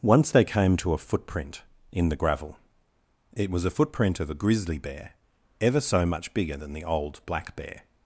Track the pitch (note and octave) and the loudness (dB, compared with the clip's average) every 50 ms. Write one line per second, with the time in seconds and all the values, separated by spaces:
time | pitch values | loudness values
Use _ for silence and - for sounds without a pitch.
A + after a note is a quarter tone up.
0 | - G#2 A2 D3 D3+ - - C3 G#2 - - G#2+ G2 F#2 F#2 F2 - F#2 D#2+ - | 6 6 6 6 6 6 4 4 4 4 2 4 4 6 4 4 2 0 -2 -2
1 | - - - - - - - E2+ D2 C#2+ - - - - - _ _ - - F#2+ | -2 -4 -4 -4 -4 -6 -8 -8 -8 -8 -14 -18 -20 -20 -20 _ _ -8 -2 0
2 | F2 E2 D2+ C#2+ E2 D#2 D2 C#2+ D2+ D2+ F2 _ _ _ _ _ _ _ _ _ | 0 0 0 0 0 0 0 -2 -4 -14 -16 _ _ _ _ _ _ _ _ _
3 | _ _ _ _ _ _ - - G2+ F#2+ F2+ F2 E2+ F2+ - - D3+ - - - | _ _ _ _ _ _ -6 -4 -4 -2 -2 -2 -2 -2 0 0 -2 -2 0 0
4 | A2+ F#2+ E2+ - D#2+ D2 D2+ D2 G2+ G#2 A2+ G#2+ F#2+ E2+ D#2+ C#2+ C2+ C#2+ C#2 D2 | 0 0 0 -2 -6 -8 -6 -2 2 2 2 2 0 -4 -6 -6 -8 -10 -12 -12
5 | - - _ _ _ _ _ _ _ _ _ _ A2 A#2+ B2+ D3 C3+ - - F2+ | -16 -18 _ _ _ _ _ _ _ _ _ _ 0 2 2 2 0 2 2 2
6 | F2 F2 E2+ D#2 E2+ - _ A2+ F#2 D#2 C#2+ C#2+ D2+ D2 C#2+ D#2 D#2+ E2 E2 D#2 | 2 2 0 -2 -6 -6 _ -4 -2 -2 -6 -10 -10 -10 -12 -10 -4 -2 -2 -2
7 | D2 D2+ C#2+ - _ - E2+ D#2+ - - - - D2 C#2+ - - _ _ _ _ | -2 -6 -12 -14 _ -8 -6 -6 -8 -10 -14 -14 -14 -14 -16 -18 _ _ _ _
8 | _ | _